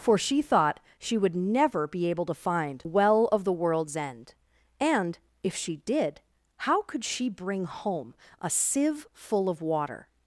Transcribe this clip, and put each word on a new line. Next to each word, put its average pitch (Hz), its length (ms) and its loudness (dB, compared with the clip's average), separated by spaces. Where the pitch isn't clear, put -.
For 220 160 6
she 277 240 0
thought 165 380 2
she - 180 -4
would 190 200 2
never 196 500 0
be 170 240 -2
able 170 160 -2
to 175 80 -4
find 151 500 -4
Well 208 520 4
of 202 100 0
the 190 80 0
World's 160 460 0
End, 127 360 -8
and, 226 380 0
if 190 100 -2
she - 300 -6
did, 214 380 -2
how 349 240 0
could 262 220 -8
she - 240 -4
bring 190 360 -4
home 165 500 -6
a 185 80 -6
sieve 294 640 0
full 196 360 -2
of 165 120 -4
water 151 460 -4